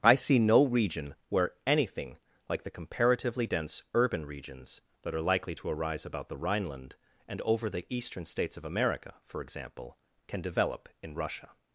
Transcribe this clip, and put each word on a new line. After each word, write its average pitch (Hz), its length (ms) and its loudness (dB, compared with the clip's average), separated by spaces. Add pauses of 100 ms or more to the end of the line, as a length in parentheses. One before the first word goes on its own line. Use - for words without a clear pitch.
I 117 120 10
see 131 240 4
no 113 260 8
region 95 480 0 (160)
where 90 220 2 (160)
anything 117 500 0 (320)
like 87 140 -2
the - 80 -8
comparatively 120 760 0
dense 82 400 -4 (100)
urban 113 320 2
regions 69 540 -10 (220)
that 80 140 -4
are 80 80 -2
likely 92 320 0
to 87 160 -6
arise 78 360 -4
about 73 220 -8
the 71 80 -8
Rhineland 78 640 -4 (320)
and 98 120 -6
over 113 280 0
the 90 180 -6
eastern 120 380 -6
states - 320 -4
of 76 80 -12
America, 95 480 -2 (100)
for 78 180 -8
example, 64 540 -10 (320)
can 92 140 -6
develop 87 480 -2 (120)
in 76 140 -12
Russia. 78 320 -6 (260)